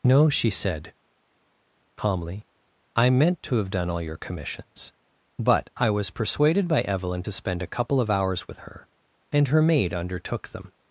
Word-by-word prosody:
"No," 135 +5 +6
she 120 -5 +2
said, 95 -6 0 1.0
calmly. 95 -1 -3 0.5
"I 120 +2 +5
meant 155 +7 +3
to 125 - -1
have 100 -4 -1
done 90 -3 -2
all 85 -1 -2
your 80 -1 -7
commissions. 80 -3 -8 0.5
But - - +2
I 120 -3 +3
was 105 -2 0
persuaded 150 - +2
by 160 - +3
Evelyn 90 -2 -3
to 100 - -5
spend 95 -2 -1
a 90 - -4
couple 120 +7 -1
of 120 -3 0
hours 95 -2 0
with - - -13
her, - - -17 0.5
and 145 -2 +4
her 155 +3 +5
maid 155 - +3
undertook 90 +1 -5
them." - - -13
105 Hz, 170 wpm, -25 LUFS, 90-135 Hz, 1.0 s, No